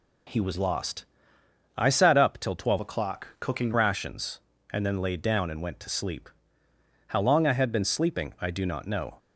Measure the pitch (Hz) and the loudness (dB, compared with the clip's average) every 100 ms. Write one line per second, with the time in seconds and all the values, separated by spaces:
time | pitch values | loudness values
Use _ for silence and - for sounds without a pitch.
0 | _ _ - 117 92 87 95 80 - - | _ _ -4 -2 0 0 0 -2 -4 -10
1 | - _ _ _ _ _ _ - 117 - | -16 _ _ _ _ _ _ 0 2 6
2 | 180 139 127 - 113 87 120 98 104 - | 6 8 4 2 -6 -2 0 0 0 -4
3 | 101 92 - - - 123 120 117 107 98 | -4 -6 -14 -8 -6 -2 0 2 2 0
4 | 71 52 - - _ _ _ 107 101 98 | -6 -8 -12 -12 _ _ _ -2 0 0
5 | 92 90 110 107 87 78 87 73 - - | -2 -2 0 0 0 -4 -6 -8 -8 -6
6 | 101 82 - _ _ _ _ _ _ _ | -4 -6 -12 _ _ _ _ _ _ _
7 | _ 107 107 151 156 127 127 110 95 - | _ 0 4 4 4 2 0 0 -2 0
8 | 170 165 73 - 90 90 95 76 95 104 | -2 -2 -6 -6 -6 -2 -2 -4 -4 -4
9 | 65 - _ | -6 -12 _